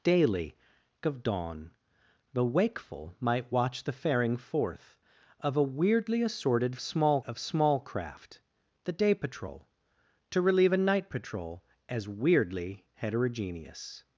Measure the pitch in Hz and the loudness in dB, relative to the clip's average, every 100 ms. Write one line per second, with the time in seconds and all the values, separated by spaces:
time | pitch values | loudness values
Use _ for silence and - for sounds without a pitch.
0 | - 175 143 92 78 _ _ _ _ _ | 4 4 4 2 -4 _ _ _ _ _
1 | 160 135 117 95 82 80 82 _ _ _ | -6 -2 -2 -2 -4 -8 -14 _ _ _
2 | _ _ _ 127 123 139 226 - - 73 | _ _ _ -2 0 2 0 -2 -12 -12
3 | 80 - 120 123 123 123 123 - - 127 | -12 -4 -2 -2 0 0 0 -4 -8 -4
4 | 165 123 120 123 - 156 104 80 - _ | 0 2 2 -2 -2 -2 -2 -6 -20 _
5 | _ _ _ _ 143 139 139 131 185 226 | _ _ _ _ -2 0 0 2 2 2
6 | 220 233 233 - 139 120 123 127 - 160 | 0 -2 -2 -2 2 2 2 -2 -6 2
7 | 151 143 - 117 - 160 151 139 - 104 | 2 2 -2 -10 -4 2 2 2 -2 -6
8 | 80 - - - _ _ _ _ - 165 | -6 -12 -20 -20 _ _ _ _ -10 0
9 | 208 202 131 - 87 67 _ _ _ _ | 0 2 -2 -8 -10 -12 _ _ _ _
10 | _ _ _ 185 185 185 185 185 190 196 | _ _ _ 0 4 6 4 4 2 0
11 | 180 120 - 101 82 85 _ _ - 123 | -2 -10 -6 -8 -8 -10 _ _ -6 -6
12 | 101 101 139 165 92 92 87 95 _ _ | -6 -2 4 4 4 -2 -6 -10 _ _
13 | 107 113 123 117 95 85 71 - - - | -2 0 0 -2 -6 -6 -12 -16 -16 -18
14 | _ | _